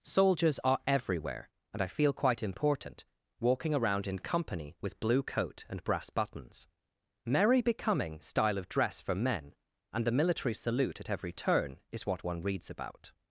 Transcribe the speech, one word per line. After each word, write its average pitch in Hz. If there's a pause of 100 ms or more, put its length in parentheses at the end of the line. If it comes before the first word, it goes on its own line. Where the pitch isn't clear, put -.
Soldiers 180
are 131
everywhere 78 (240)
and 101
I 95
feel 143
quite 131
important, 104 (340)
walking 127
around 101
in 92
company 90
with -
blue 120
coat -
and 92
brass 92
buttons - (560)
merry 208
becoming 95
style 107
of 92
dress 123
for -
men 92 (400)
and 117
the 113
military 143
salute 117
at -
every 92
turn 92 (100)
is -
what 92
one 87
reads 98
about. 67 (200)